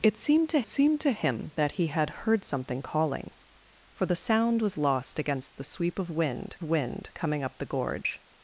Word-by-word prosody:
It 215 Hz, -1 st, +5 dB
seemed 315 Hz, +5 st, +4 dB
to 300 Hz, -3 st, +4 dB
seemed 295 Hz, +1 st, +3 dB
to 285 Hz, -4 st, +3 dB
him 130 Hz, -, -1 dB
that 150 Hz, -2 st, +1 dB
he 175 Hz, -4 st, +1 dB
had 155 Hz, -1 st, 0 dB
heard 220 Hz, -3 st, +1 dB
something 130 Hz, -1 st, -3 dB
calling, 155 Hz, -2 st, -1 dB, 0.6 s
for -, -, 0 dB
the 180 Hz, -, +1 dB
sound 230 Hz, +2 st, +3 dB
was 210 Hz, -5 st, +1 dB
lost 140 Hz, -1 st, 0 dB
against 140 Hz, -3 st, -2 dB
the 135 Hz, -, -8 dB
sweep 175 Hz, +4 st, -2 dB
of 180 Hz, -3 st, -2 dB
wind 155 Hz, -6 st, -2 dB
wind 155 Hz, -6 st, -1 dB
coming 150 Hz, -4 st, -2 dB
up 130 Hz, -, -5 dB
the -, -, -4 dB
gorge. -, -, -2 dB
165 Hz, 190 wpm, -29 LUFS, 145-220 Hz, 0.6 s, It